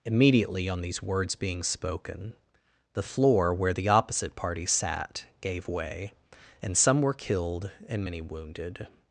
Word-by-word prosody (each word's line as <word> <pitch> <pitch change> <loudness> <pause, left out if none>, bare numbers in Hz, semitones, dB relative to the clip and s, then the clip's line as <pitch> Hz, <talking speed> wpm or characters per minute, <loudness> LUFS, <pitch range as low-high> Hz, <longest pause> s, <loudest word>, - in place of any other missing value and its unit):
Immediately 115 -6 +5
on 90 -2 -3
these 90 0 -6
words 95 -1 -1
being 90 -2 -5
spoken, 100 +4 -5 0.6
the - - -3
floor 130 -10 +4
where 95 +1 0
the 95 +3 -3
opposite 110 +2 +3
party 85 0 -5
sat - - 0 0.2
gave 90 -2 -6
way, 100 +3 -6 0.5
and 90 -1 -2
some 130 +7 +7
were 140 0 +2
killed 90 -6 -4 0.2
and 105 -4 -4
many 85 -3 -7
wounded. 80 0 -11
95 Hz, 145 wpm, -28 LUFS, 90-110 Hz, 0.6 s, some